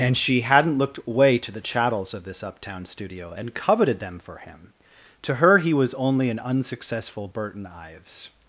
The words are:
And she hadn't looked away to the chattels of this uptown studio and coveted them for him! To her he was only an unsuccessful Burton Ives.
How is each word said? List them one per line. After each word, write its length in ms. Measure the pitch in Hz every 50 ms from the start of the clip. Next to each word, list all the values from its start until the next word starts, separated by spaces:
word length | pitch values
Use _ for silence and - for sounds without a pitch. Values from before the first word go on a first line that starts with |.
And 160 | 127 127 127
she 240 | - - - 131 123
hadn't 380 | 113 120 139 143 156 170 151 135
looked 200 | 139 139 - - -
away 300 | 123 113 127 139 139 123
to 140 | 120 - -
the 100 | 98 110
chattels 540 | - - - 123 117 123 117 101 95 - -
of 80 | 101 87
this 180 | 95 92 -
uptown 440 | - 98 - _ - 101 98 92 90
studio 500 | - - - 104 92 92 90 87 85 82
and 180 | 90 120 117 -
coveted 460 | - - - 214 226 214 147 110 92
them 220 | 104 92 90 87
for 160 | - - 82
him! 320 | - - 85 80 80 85 - _ _ _ _ _ - - - _ _
To 140 | - - 135
her 200 | 123 160 180 202
he 160 | 196 160 170
was 220 | 156 139 131 123 -
only 340 | 139 131 135 135 131 131 123
an 100 | 113 113
unsuccessful 920 | 110 123 131 135 127 - 123 - - - 117 113 110 - - 107 101
Burton 380 | 98 - 113 107 104 - 104 98
Ives. 640 | 90 85 87 82 80 80 82 82 - - - - - _ _ _